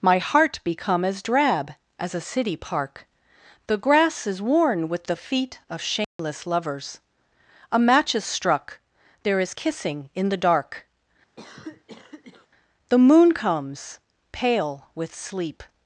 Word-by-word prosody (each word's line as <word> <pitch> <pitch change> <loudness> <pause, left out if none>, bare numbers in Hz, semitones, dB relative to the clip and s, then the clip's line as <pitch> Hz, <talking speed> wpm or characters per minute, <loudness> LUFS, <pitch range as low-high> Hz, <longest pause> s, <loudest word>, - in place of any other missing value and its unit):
My 185 -1 +6
heart 295 +11 +3
become 175 +2 -1
as 195 +1 -3
drab 235 - +1 0.3
as 175 +1 -6
a 170 -2 -6
city 245 -9 -2
park, 145 -4 -7 0.6
The 215 - +1
grass 305 +7 +3
is 195 -2 -5
worn 245 - +2
with 175 +1 -5
the 175 - -3
feet 260 +9 -4
of 165 - -8
shameless 170 -6 -5
lovers, 150 -5 -4 0.7
A 230 - +3
match 255 +6 +5
is - - -2
struck, - - -2 0.4
there 200 -3 +1
is 185 -1 -2
kissing 175 - -5
in 190 +2 -1
the 195 - -1
dark, 170 -5 0 2.0
The 245 - +6
moon 320 +7 +9
comes, 150 - -5 0.3
pale 200 - -2
with 165 0 -7
sleep. 175 -7 -8
190 Hz, 130 wpm, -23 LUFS, 165-250 Hz, 2.0 s, moon